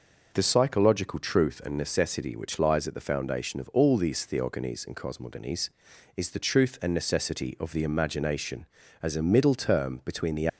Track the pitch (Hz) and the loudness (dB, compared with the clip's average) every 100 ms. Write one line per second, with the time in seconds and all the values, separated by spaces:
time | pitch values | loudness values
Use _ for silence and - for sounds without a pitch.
0 | _ _ _ - - 123 135 104 101 98 | _ _ _ -2 2 4 4 4 4 4
1 | 98 - - 98 76 - - 73 73 - | -2 -6 0 2 2 0 -6 -4 -2 0
2 | 85 - 67 55 52 - 80 78 71 64 | 0 -2 -6 -8 -8 0 2 2 0 -8
3 | - 69 65 64 62 - 65 - 143 120 | -4 -4 -2 -4 -4 -8 -2 4 4 4
4 | 85 64 - 69 64 - 64 60 - - | 2 -2 -4 -2 -2 -4 -6 -6 -10 -10
5 | 65 62 60 57 58 85 - _ _ - | -10 -10 -12 -10 -8 -6 -6 _ _ -20
6 | _ - 90 101 - 135 131 - 90 85 | _ -8 -6 -4 2 4 4 0 -2 0
7 | - 80 - - 64 - 80 78 78 80 | 0 -2 -2 -4 -6 -6 -6 -2 0 0
8 | 78 76 76 73 - 58 - _ - _ | 0 -2 -2 -2 -4 -10 -14 _ -20 _
9 | 82 76 82 113 143 131 - 87 67 65 | -4 0 4 6 4 2 2 2 2 -6
10 | - - 82 78 80 | -8 -4 -4 0 -2